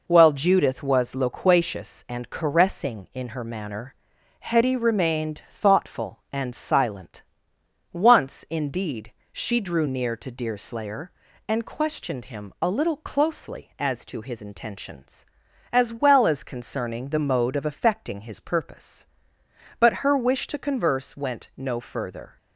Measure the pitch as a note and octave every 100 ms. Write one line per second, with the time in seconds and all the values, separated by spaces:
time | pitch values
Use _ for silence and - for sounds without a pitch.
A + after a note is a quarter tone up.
0 | - E3+ D#3+ C#3+ D#3+ F#3 C#3+ - C#3 C3
1 | B2 C3 B2+ - F#3 F3+ E3+ - G2 -
2 | - - D#3+ - D#3 D#3 F#3+ - C#3 A2
3 | F2+ B2+ B2 B2 A#2 A2+ G#2 G#2 B2+ _
4 | _ _ _ _ - A#3 B3+ B3+ A3+ G#3+
5 | E3 D#3 D#3 D3+ - - G#3 G3 - -
6 | G#2 - _ C#3 B2+ A#2 - D3 B2 G2
7 | F2 - _ _ _ _ _ _ _ E3+
8 | G#3+ A3+ C#3 - - D#3+ D3 D#3+ F#3+ A#2
9 | - _ _ - - - F#3 E3+ D3+ C3
10 | A#2+ A#2 C3 B2 A#2 G#2 - A#2 G#2+ A2
11 | F3 _ _ _ - A3 A3+ - G#3 -
12 | - C3+ - A2+ G2+ - F3+ G#3+ E4 D#4
13 | - - D#4+ - - F#2 - _ C#3+ B2
14 | - A#2 A2+ A#2 G#2 G2+ A2+ G2 - C#2+
15 | - - - _ _ _ _ B3 A#3+ A3+
16 | C#4+ C#4 G#3 D3 - B2+ - C#3 A#2+ A#2
17 | C3+ D3+ D3 B2+ A#2+ C#3+ D3 - A3+ G#3
18 | - G2+ A2+ G2+ - E3+ - - - -
19 | - _ _ _ _ _ - - A#3 A3+
20 | C#4 C#4+ A#3+ C4 - C#4+ - C4+ E3+ C3+
21 | - - C#3 A#2 - - C3+ A#2+ - B2
22 | F#2+ E2 A#1 _ _